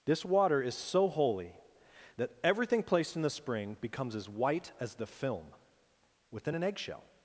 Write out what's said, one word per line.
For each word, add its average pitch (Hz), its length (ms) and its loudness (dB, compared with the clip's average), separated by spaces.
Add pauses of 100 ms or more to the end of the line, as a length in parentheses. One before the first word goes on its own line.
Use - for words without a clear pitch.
This 156 200 2
water 185 360 4
is 123 140 -2
so 190 320 2
holy 117 500 0 (580)
that - 280 -4
everything 214 400 2
placed 170 320 2
in 160 60 -2
the 147 80 2
spring 107 500 -4
becomes 120 360 -4
as 104 140 -6
white 135 500 -2
as 120 160 -8
the 110 100 -6
film, 98 420 -6 (840)
within 151 260 -6
an 165 80 -4
eggshell. 175 420 -6 (200)